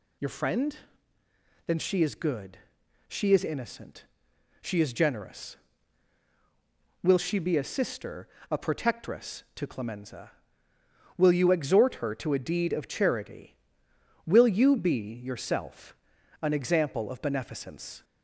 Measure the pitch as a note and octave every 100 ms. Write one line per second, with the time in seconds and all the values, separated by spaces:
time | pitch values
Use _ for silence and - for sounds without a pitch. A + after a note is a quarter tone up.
0 | _ _ C#3 - C#3 F#3+ D4 - - _
1 | _ _ _ _ _ _ - E3 - F#3+
2 | D#3 - D#3 A#2 F#2+ - _ _ _ _
3 | _ - G3+ F#3+ F#3+ C#3+ A#2+ - A2+ -
4 | _ _ _ _ _ _ - F3 D3 A#2+
5 | D#3 A#2 F#2+ - - - _ _ _ _
6 | _ _ _ _ _ _ _ _ _ _
7 | F3 F3+ - G3+ E3 D#3+ C3 - B3 -
8 | G#2+ D#2+ F#2+ - - D3+ - D3 A#3 A3+
9 | - E2 - - _ - C#3 - A#2 G#2
10 | G2+ F2 G#2+ _ _ _ _ _ _ _
11 | - - F3+ F3+ F3+ F3+ C#3 F#3+ B3+ -
12 | A2+ G#2+ D3+ C#3 C3 F3 E3+ D#3 - -
13 | F#3+ A#2 G2+ G2+ - _ _ _ _ _
14 | _ _ - G#3 B3 F#3+ C4+ B3+ F3 B2+
15 | G2+ A#2+ B2 B2 - C3+ D2+ - - -
16 | _ _ _ _ D3+ D3 B2+ E3 D3 B2
17 | G#2+ B2 D3 C3+ - A2 - D2 - -
18 | _ _